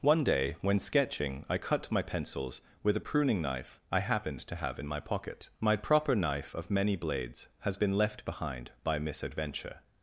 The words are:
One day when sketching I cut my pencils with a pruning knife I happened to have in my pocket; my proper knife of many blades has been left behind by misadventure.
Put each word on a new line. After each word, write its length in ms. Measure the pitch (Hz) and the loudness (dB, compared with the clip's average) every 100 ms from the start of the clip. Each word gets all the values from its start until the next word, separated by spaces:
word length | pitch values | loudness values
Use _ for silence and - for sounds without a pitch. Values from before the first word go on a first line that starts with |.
One 220 | 139 160 | 6 4
day 320 | 117 69 69 71 | 4 2 2 0
when 180 | 98 101 | 2 2
sketching 640 | - 139 135 - 71 67 - | 4 2 2 -2 -4 -4 -4
I 120 | 92 | -4
cut 340 | - 147 - | 0 -2 0
my 120 | 107 | -2
pencils 580 | - 87 76 - 65 - - _ | 0 -2 -2 -2 -4 -6 -14 _
with 100 | 104 | 0
a 60 | 101 | 0
pruning 420 | - 151 143 101 | 0 2 2 2
knife 400 | 73 65 - - _ | 0 -4 -8 -18 _
I 100 | 95 | 0
happened 400 | 95 110 82 69 | 2 -2 -2 -6
to 160 | - 80 | -8 -4
have 220 | 76 64 | -4 -4
in 80 | 73 | -4
my 140 | 76 | -6
pocket; 480 | - 101 - - - _ | -2 -4 -4 -10 -14 _
my 200 | 110 107 | 2 2
proper 360 | - 151 151 | 4 2 4
knife 400 | 113 80 71 - | 2 2 0 -4
of 160 | 82 82 | -8 0
many 280 | 98 104 95 | 2 2 0
blades 520 | 82 67 62 - - _ | 0 -2 -4 -8 -12 _
has 180 | 104 92 | -4 0
been 160 | 101 | 2
left 320 | 98 107 - - | 4 2 0 -8
behind 460 | - 76 64 62 - | -4 -4 -6 -10 -6
by 160 | 80 76 | -2 0
misadventure. 840 | 76 71 69 73 78 - - - _ _ | 0 -2 -4 -4 -4 -6 -10 -14 _ _